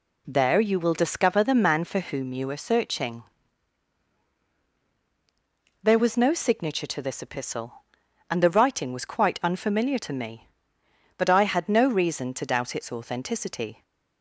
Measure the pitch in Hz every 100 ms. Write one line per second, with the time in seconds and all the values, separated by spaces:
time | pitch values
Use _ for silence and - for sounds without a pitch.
0 | _ _ - 135 127 165 214 185 170 160
1 | 170 - 185 202 214 254 185 156 170 196
2 | - 139 131 127 135 143 - 233 - -
3 | 123 117 - _ _ _ _ _ _ _
4 | _ _ _ _ _ _ _ _ _ _
5 | _ _ _ _ _ _ _ _ 214 226
6 | 233 240 254 339 - 226 160 - 147 -
7 | 135 - 135 - - 117 117 - _ _
8 | _ _ _ 175 175 185 262 - 131 127
9 | - - 196 - 175 180 214 208 254 262
10 | - 135 113 113 _ _ _ _ _ _
11 | _ - 180 185 208 180 170 208 269 202
12 | 175 - 127 127 139 123 120 - - 120
13 | - 123 131 233 190 - 110 - _ _
14 | _ _